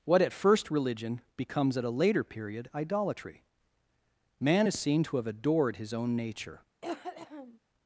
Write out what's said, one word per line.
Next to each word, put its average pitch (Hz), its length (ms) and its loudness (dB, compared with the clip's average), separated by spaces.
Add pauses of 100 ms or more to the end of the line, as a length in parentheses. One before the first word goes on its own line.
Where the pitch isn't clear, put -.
What 175 160 6
at 151 120 2
first - 380 4
religion 120 500 -2 (160)
becomes 135 400 0
at 120 60 -2
a 120 80 -2
later 160 320 2
period 110 500 -8
idolatry; 156 720 -4 (960)
man 170 260 4
is 202 160 0
seen 151 240 2
to 143 140 -2
have 113 100 -2
adored 120 480 0
his 107 160 -8
own 120 240 -2
nature. 113 460 -8 (1200)